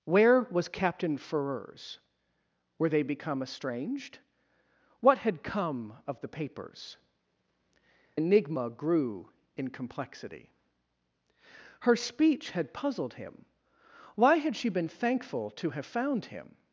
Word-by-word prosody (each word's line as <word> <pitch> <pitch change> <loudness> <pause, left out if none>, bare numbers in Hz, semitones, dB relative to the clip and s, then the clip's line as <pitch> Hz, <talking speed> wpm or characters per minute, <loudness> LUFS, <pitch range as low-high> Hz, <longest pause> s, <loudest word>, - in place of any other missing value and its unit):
Where 220 +9 +8
was 175 -7 -1
Captain 175 -5 -1
Ferrers? 140 -1 -6 0.8
Were 165 +1 +2
they 155 -1 +3
become 145 -1 -4
estranged? 140 - -6 0.8
What 275 0 +8
had 215 -10 -2
come 130 - -4
of 140 -5 -7
the - - -8
papers? 150 -3 -10 1.2
Enigma 160 - +3
grew 135 - -1 0.3
in 135 -2 -4
complexity. 125 -2 -11 1.3
Her 240 -1 +6
speech 270 +5 +2
had 165 -4 -4
puzzled 285 -2 -4
him. - - -15 0.7
Why 255 +9 +8
had 310 -1 -1
she 240 - -1
been 180 -5 -1
thankful 240 - -2
to 160 +9 -4
have 140 -1 -8
found 245 - -2
him? - - -15
165 Hz, 115 wpm, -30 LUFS, -, 1.3 s, Where